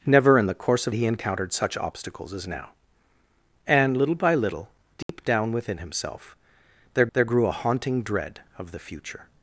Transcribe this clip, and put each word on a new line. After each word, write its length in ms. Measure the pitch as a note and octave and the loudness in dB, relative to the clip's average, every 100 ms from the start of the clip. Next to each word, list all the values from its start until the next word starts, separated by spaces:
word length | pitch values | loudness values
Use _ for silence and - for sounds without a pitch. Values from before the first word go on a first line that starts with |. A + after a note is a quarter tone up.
Never, 340 | - C#3 C3+ C3+ | 6 6 8 6
in 80 | G2 | 4
the 80 | |
course 320 | F#2 - B2 - | 0 0 0 0
of 80 | |
he 100 | A2+ | -2
encountered 480 | A2+ A2+ G#2+ F#2+ F#2+ | -2 -2 -4 -4 -4
such 240 | - G#2 - | -2 -4 -2
obstacles 560 | F2 - - - - | -6 -8 -14 -12 -12
as 160 | F#2+ F2+ | -10 -8
now. 220 | D2 - _ _ _ _ _ _ _ _ _ - | -10 -12 _ _ _ _ _ _ _ _ _ 2
And, 300 | C#3+ C3+ B2+ | 4 4 2
little 180 | C#3 | 0
by 200 | E3+ F3 | 2 2
little, 360 | E3 G#2 D#2+ - _ _ - | 2 0 -4 -12 _ _ -14
deep 280 | - - | -14 -8
down 280 | - A2+ A2 | -2 0 0
within 260 | A#2 A2 F2 | -4 -4 -8
himself, 580 | E2+ - - - - - _ _ _ _ _ | -8 -8 -8 -12 -20 -20 _ _ _ _ _
there 120 | - A#2+ | 2 2
there 120 | C3 | 4
grew 220 | A#2 A#2+ G#2+ | 2 2 2
a 60 | |
haunting 500 | - A#2+ B2 C#3 B2+ | 0 -2 0 -2 -4
dread 380 | G#2 G2+ D2+ - _ - | -2 -4 -4 -14 _ -14
of 140 | F2+ | -12
the 80 | E2 | -12
future. 480 | - D2+ - - - _ | -12 -14 -14 -16 -20 _